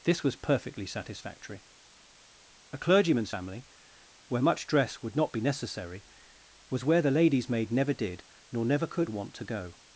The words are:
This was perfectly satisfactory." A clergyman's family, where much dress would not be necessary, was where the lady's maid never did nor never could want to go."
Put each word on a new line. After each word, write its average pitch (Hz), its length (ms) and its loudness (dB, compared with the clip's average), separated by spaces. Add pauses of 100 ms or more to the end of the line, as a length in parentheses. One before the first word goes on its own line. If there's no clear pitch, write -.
This 170 200 2
was 139 120 2
perfectly 120 500 -2
satisfactory." - 760 -10 (1080)
A 147 40 -10
clergyman's 165 540 4
family, 95 380 -8 (600)
where 123 160 0
much 165 240 2
dress 139 340 2
would 107 140 -6
not 151 180 0
be 113 80 -2
necessary, 104 640 -4 (640)
was 127 140 -2
where 165 180 4
the 143 100 2
lady's 139 380 4
maid 113 220 0
never 135 220 2
did 90 320 -4 (260)
nor 117 140 0
never 139 220 2
could 170 220 -2
want 104 260 -6
to - 100 -10
go." 92 320 -8 (180)